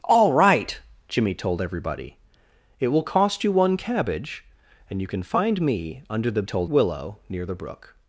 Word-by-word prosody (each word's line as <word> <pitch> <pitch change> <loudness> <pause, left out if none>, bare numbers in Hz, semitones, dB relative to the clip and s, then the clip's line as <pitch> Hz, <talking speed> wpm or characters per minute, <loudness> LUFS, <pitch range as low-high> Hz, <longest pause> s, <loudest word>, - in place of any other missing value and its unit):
"All - - +6
right!" - - +5 0.3
Jimmy 110 -6 0
told 90 0 -3
everybody. 90 -1 -7 0.6
"It 130 - +1
will 155 +4 +2
cost 200 +3 +1
you 210 - +3
one 185 -1 +4
cabbage.... 230 +2 -4 0.4
And 95 - -5
you 95 - -5
can 95 -1 -5
find 195 - 0
me 125 - -2
under 115 +2 -1
the 105 -2 -1
told 90 -3 -3
willow 105 +4 0
near 90 -1 -6
the 95 - -6
brook." 90 - -14
110 Hz, 170 wpm, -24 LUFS, -, 0.6 s, All